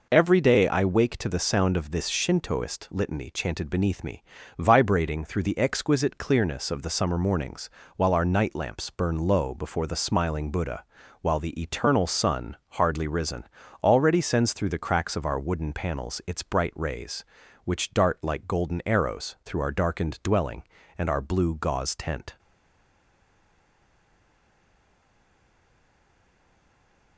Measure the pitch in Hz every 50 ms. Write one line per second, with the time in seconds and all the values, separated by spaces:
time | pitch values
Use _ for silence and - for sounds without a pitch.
0 | _ _ 117 151 170 175 185 185 143 131 120 113 95 - - 90 98 95 90 113
1 | 120 120 - - - 107 87 87 - - - 104 92 92 90 87 76 76 80 85
2 | - - - - - - 180 175 - - 82 65 60 - - - - - - 95
3 | 101 - 78 73 64 62 _ - - 92 82 - 87 71 90 90 98 101 90 -
4 | - 65 53 - _ _ - - - - - - 82 98 113 131 127 98 101 87
5 | 80 73 76 80 78 - - 104 87 101 - - 117 139 - - - - 147 131
6 | 143 131 - _ - - 139 123 107 82 69 64 - - 85 69 69 85 - -
7 | 101 87 87 87 87 98 98 82 67 - - - - - - - - - _ -
8 | 92 92 90 82 87 87 90 98 110 - _ - 76 58 53 - - - _ -
9 | 92 85 82 80 82 90 101 90 71 65 64 - 78 - - 82 80 76 80 -
10 | - - - 87 85 82 78 76 76 76 73 90 80 67 57 - - _ _ -
11 | - - - _ - 85 80 76 78 82 - - 85 - - - - 139 143 110
12 | 90 80 - - - 98 71 64 60 57 - - _ _ - - 90 85 76 76
13 | 80 76 76 85 78 73 69 60 - - _ - - - - - - 98 117 131
14 | 143 156 160 180 160 - - 117 120 110 - - 107 92 80 80 - - 90 85
15 | 82 - - 87 73 76 69 69 69 80 92 78 80 76 71 - - 90 80 67
16 | 60 60 - - - - 85 - - _ - 95 85 - - - 80 76 64 58
17 | 58 - - - - _ _ - - - - _ _ 90 90 - - - - 110
18 | 95 90 - _ - 80 76 - - - 95 87 87 78 85 85 - - 113 101
19 | 78 62 52 - - - - _ _ - - 80 71 71 71 - 87 85 - -
20 | 87 78 73 - _ 95 104 98 80 64 57 57 - _ _ - - _ _ -
21 | 87 80 73 69 67 - 90 92 90 85 80 78 - 82 69 65 67 - - -
22 | - 82 76 60 - - - _ _ _ _ _ _ _ _ _ _ _ _ _
23 | _ _ _ _ _ _ _ _ _ _ _ _ _ _ _ _ _ _ _ _
24 | _ _ _ _ _ _ _ _ _ _ _ _ _ _ _ _ _ _ _ _
25 | _ _ _ _ _ _ _ _ _ _ _ _ _ _ _ _ _ _ _ _
26 | _ _ _ _ _ _ _ _ _ _ _ _ _ _ _ _ _ _ _ _
27 | _ _ _